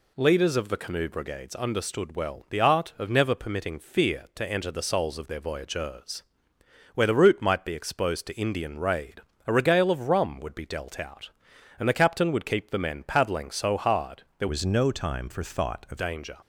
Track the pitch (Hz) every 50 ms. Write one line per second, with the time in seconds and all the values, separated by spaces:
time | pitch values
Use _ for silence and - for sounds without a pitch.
0 | _ _ _ - 131 151 175 180 180 175 135 123 107 101 104 - - - 90 85
1 | 82 80 - 80 73 73 71 67 65 67 - - 120 120 113 98 87 - - 104
2 | 92 78 80 85 80 76 69 67 - _ 98 104 110 135 156 165 165 - - -
3 | 107 98 117 131 139 131 120 - - 107 101 98 - 90 82 76 - - - 185
4 | 160 104 78 - - - _ - 113 92 104 98 92 90 82 85 - - - 95
5 | 82 78 73 78 78 - 78 76 71 82 76 69 69 - - 87 78 71 64 64
6 | _ - - - _ _ _ _ _ _ _ _ _ _ _ - - - _ 123
7 | 113 107 113 127 175 202 175 - 107 95 95 90 - - 82 78 - - - -
8 | 98 90 85 - - - - - 107 110 104 87 80 73 73 76 85 95 92 80
9 | 71 69 - - - _ _ _ _ - 113 127 127 165 170 180 185 185 180 143
10 | 120 131 175 196 160 90 71 65 67 76 - - 78 _ - 78 67 67 - -
11 | 80 67 67 - - - _ _ _ _ - - - - - - - 120 123 -
12 | 165 170 - - 175 170 151 113 - - 113 107 - _ - 98 90 80 73 71
13 | 69 - - 147 135 101 92 80 71 67 - - - 104 104 98 - 113 110 90
14 | 71 65 64 - - _ _ _ 101 98 76 73 87 92 101 117 131 139 123 -
15 | - 80 67 62 62 65 - - 85 - - - 80 60 53 - - _ - -
16 | 90 85 85 78 73 - - - -